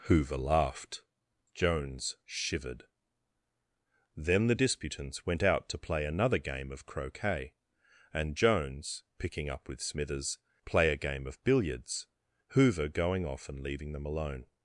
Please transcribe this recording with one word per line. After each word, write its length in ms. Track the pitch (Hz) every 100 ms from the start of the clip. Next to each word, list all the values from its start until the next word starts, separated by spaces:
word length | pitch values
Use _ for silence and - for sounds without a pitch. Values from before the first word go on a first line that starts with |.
Hoover 320 | - 87 69 67
laughed, 640 | 65 80 69 - - - _ _ _ _ _
Jones 640 | - 87 80 69 65 - -
shivered. 600 | - - - 82 64 60 - _ _ _ _ _ _ _ _ _ _ _ _
Then 320 | - 78 95 113
the 80 |
disputants 720 | 117 127 - - - 69 -
went 180 | - 85
out 260 | 98 80 -
to 80 | -
play 280 | - 80 73
another 320 | 82 123 95
game 340 | 71 67 67
of 140 | 67 -
croquet, 680 | - 67 - 104 80 65 _ _ _ _ _ _
and 240 | 80 78 73
Jones, 680 | 113 101 69 69 - - _ _
picking 300 | 87 - 73
up 200 | 65 -
with 120 | 64
Smithers, 580 | - 76 69 69 69 - _ _
play 260 | - 95 82
a 60 | 73
game 300 | 73 69 65
of 160 | -
billiards, 640 | - 135 85 62 - - - _ _ _ _
Hoover 400 | 135 135 85 76
going 360 | 85 87 92
off 240 | 82 67 -
and 120 | 69
leaving 320 | 69 71 73
them 140 | 71 73
alone. 400 | 78 76 67 62 _